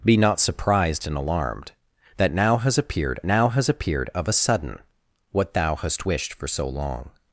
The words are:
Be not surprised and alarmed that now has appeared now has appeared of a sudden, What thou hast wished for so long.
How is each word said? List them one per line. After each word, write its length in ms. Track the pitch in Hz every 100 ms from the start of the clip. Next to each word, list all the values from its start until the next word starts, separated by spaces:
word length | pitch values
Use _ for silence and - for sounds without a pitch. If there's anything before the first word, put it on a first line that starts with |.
Be 140 | 110 110
not 220 | 107 101
surprised 640 | - - - 101 85 76
and 100 | 80
alarmed 560 | 73 71 85 65 50 - _ _ _ _ -
that 160 | 95
now 240 | 85 107 117
has 200 | 127 127
appeared 420 | - - 69 60
now 240 | 87 107 117
has 200 | 123 135
appeared 420 | - - 71 60
of 140 | 90 80
a 40 |
sudden, 460 | - - 110 71 50 _ _ _ _ _
What 220 | 98 95
thou 220 | 92 80 76
hast 300 | 82 - 95
wished 280 | 80 -
for 120 | - 71
so 220 | - 67
long. 420 | 69 71 60 - _ _